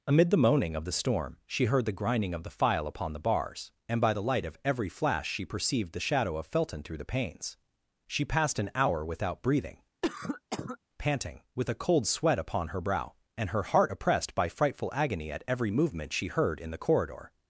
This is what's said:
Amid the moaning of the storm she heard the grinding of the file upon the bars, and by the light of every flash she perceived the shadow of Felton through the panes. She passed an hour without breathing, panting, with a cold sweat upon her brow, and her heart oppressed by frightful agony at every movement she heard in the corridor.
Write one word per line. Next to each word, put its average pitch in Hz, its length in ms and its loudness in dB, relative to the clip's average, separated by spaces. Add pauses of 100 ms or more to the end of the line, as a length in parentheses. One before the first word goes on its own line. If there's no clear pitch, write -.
Amid 165 240 6
the 202 60 6
moaning 120 380 4
of 78 100 -2
the 90 60 -2
storm 85 540 -2
she - 200 0
heard 120 200 2
the 110 60 0
grinding 104 420 0
of 82 80 -4
the 82 80 -10
file 95 380 0
upon 78 260 -6
the 76 60 -6
bars, - 520 -2 (160)
and 117 140 0
by 110 140 2
the 104 80 -2
light 110 240 0
of 78 180 -8
every 123 240 0
flash 110 400 0
she - 160 -6
perceived 104 480 -4
the 87 80 -6
shadow 107 380 0
of 80 80 -6
Felton 156 360 -2
through 80 140 -8
the 73 80 -8
panes. - 540 -6 (500)
She - 160 -2
passed 156 340 0
an 101 160 -2
hour 92 300 2
without 85 380 -4
breathing, 120 400 0 (1160)
panting, 131 440 -2 (140)
with 123 120 0
a 120 60 -2
cold 156 320 2
sweat 151 320 2
upon 85 300 -2
her 92 120 -4
brow, 85 340 -2 (220)
and 107 140 -2
her 104 140 0
heart - 280 4
oppressed - 440 0
by 87 160 2
frightful - 420 -2
agony 95 400 -2
at - 160 -8
every 123 220 0
movement 98 420 0
she 101 140 -2
heard 85 340 0
in 80 100 -8
the 80 80 -6
corridor. - 540 0 (160)